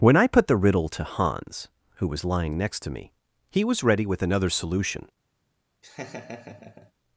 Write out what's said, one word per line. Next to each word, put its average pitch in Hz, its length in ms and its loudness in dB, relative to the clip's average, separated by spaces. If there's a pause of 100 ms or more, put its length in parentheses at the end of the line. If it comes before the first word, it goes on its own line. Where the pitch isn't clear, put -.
When 123 160 8
I 214 80 6
put 254 220 4
the 123 100 4
riddle 92 400 2
to 80 60 -6
Hans, - 640 -4 (280)
who 90 120 -2
was 73 160 -6
lying 87 320 -2
next 98 280 -4
to - 60 -6
me, 55 220 -12 (380)
he 208 160 -2
was 240 180 -2
ready 107 220 2
with 95 160 -2
another 95 260 0
solution. 90 640 -4 (2000)